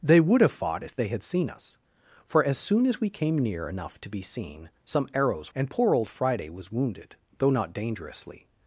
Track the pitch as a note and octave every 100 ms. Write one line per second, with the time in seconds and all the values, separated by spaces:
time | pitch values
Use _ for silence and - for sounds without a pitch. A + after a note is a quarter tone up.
0 | D3+ E3+ E3 B3 E3 - E2 D#2+ - -
1 | G#2+ A#2 - F3+ C#3+ - - - _ _
2 | _ - _ D#3+ C#3 C3+ - G#3 B3+ B3
3 | G#3 - D#3 D#3+ A#2 E2+ D2+ F#2 E2 -
4 | - G#2 F#2+ - E2+ D2+ E2 _ - D3
5 | C3 C#3 C#3 E2 - C3+ C3+ - A#3+ C#3
6 | A2 - C3 A#2 D#2 F2 F2+ A#2 C3 F#2
7 | - - _ _ C3+ C3 E2+ G#2 A2+ G#2+
8 | D#2 - - - _ _